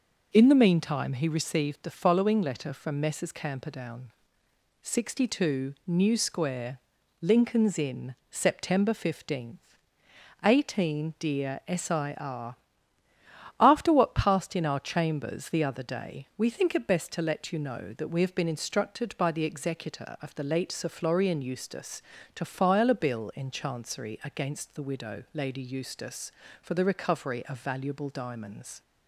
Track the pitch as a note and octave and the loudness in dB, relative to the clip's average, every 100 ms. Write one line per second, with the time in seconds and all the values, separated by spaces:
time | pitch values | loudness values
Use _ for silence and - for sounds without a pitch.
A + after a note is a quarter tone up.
0 | _ _ _ G#3+ B3+ C#4 G#3+ E3+ - C#3 | _ _ _ 8 10 10 8 6 2 -4
1 | C3 B2+ E3 D#3 - E3 D3 C#3+ C3 - | -2 -2 -2 -2 -2 -2 -2 -6 -12 0
2 | F#3 F3 G3+ A3 D#3 A#2+ D#3+ C#3 D#3+ C#3+ | 4 4 4 2 0 -4 -8 -6 -6 -2
3 | D3+ - E3+ - D3+ C3+ D#3 C#3 B2 A#2 | -2 -2 -8 -6 -6 -6 -8 -10 -10 -12
4 | B2+ _ _ _ _ _ _ _ - - | -14 _ _ _ _ _ _ _ -4 -4
5 | A3 - B3+ - F3 C3+ C3+ C#3 - F3 | -2 -2 -2 0 0 0 -4 -8 -2 2
6 | G3+ A3+ - - D3 B2+ A#2+ B2+ _ _ | 4 2 -2 -2 -2 -2 -8 -10 _ _
7 | _ _ E3+ A#3 A#3 A#3 A3 E3+ C#3 B2+ | _ _ 4 6 6 4 2 2 -4 -4
8 | B2+ B2+ _ - E3+ - - F#3 G3+ A3 | -10 -14 _ 0 0 0 0 2 2 0
9 | E3+ D#3 - C#3 A#2+ E3+ _ _ _ _ | -4 -6 -6 -8 -8 -16 _ _ _ _
10 | _ - - - G3 C4+ - - E3+ D3+ | _ -20 -20 0 4 4 2 -2 0 0
11 | D#3 - D#3+ C#3 C3+ C3+ - F3+ - E3 | -4 -4 -2 -2 -2 -6 -6 -6 -2 -2
12 | C#3+ - C#3+ B2 A#2 B2+ _ _ _ _ | -2 -6 -8 -8 -10 -14 _ _ _ _
13 | _ _ - - - _ B3 D4 - D4 | _ _ -20 -20 -20 _ 6 8 6 6
14 | - - G#3 F#3+ - F#3 D#3+ C#3 - F3+ | 6 4 4 2 2 -2 0 -2 0 0
15 | E3 D3+ G#2+ F#2 - D#3+ C#3+ C3+ B2 A#2+ | 2 0 -4 -8 -4 0 0 -4 -8 -8
16 | G#2+ - - - A#3 - F4+ E4 - E3+ | -8 -12 -14 -2 -2 2 0 0 0 0
17 | - - D#3+ D#3 - D#3+ C#3+ A#2+ F#2 A2+ | 0 -4 -2 -4 -4 -6 -6 -8 -10 -8
18 | D3+ E3+ F3+ F#3 E3 D#3 - G#3 G3+ - | -4 0 0 0 -2 -2 -2 -2 -2 -6
19 | A3+ - F3 D#3+ D#3 - E3+ E3 D#3+ - | -8 0 0 0 -4 -2 -6 -6 -10 -10
20 | - - D3 - C#3+ E3 - - E3+ - | -14 -14 -14 -10 -2 -2 -2 -6 -8 -4
21 | E3 F3 G3 D#3 B2+ B2+ - C2+ - - | 0 2 0 -2 -4 -8 -10 -12 -12 -16
22 | - - - - D#3 - F#3 G3 A#3+ A3+ | -18 -20 -20 -10 -10 2 4 4 4 2
23 | D3 A#2 G#2+ - C3 - C#3+ B2 A2+ - | 0 -2 -6 -8 -10 -6 -6 -6 -10 -10
24 | A2 - C#3+ - C3+ D3 - - C#3 C3+ | -10 -10 -10 -6 -6 -6 -10 -10 -8 -8
25 | A2+ G#2 - D#3 C3+ B2+ B2+ C3 B2+ - | -8 -10 -8 -6 -4 -6 -8 -8 -8 -10
26 | A#2 - - _ - - - F3 F#3 F#3 | -12 -10 -14 _ -20 -20 -4 0 2 0
27 | - D#3+ C#3+ A#2+ - B2+ C#3+ C3 C#3 C#3 | 0 0 -2 -6 -6 -8 -6 -4 -6 -6
28 | C#3+ C#3 B2 A#2 G#2 A2+ - - _ _ | -8 -6 -8 -8 -10 -12 -16 -18 _ _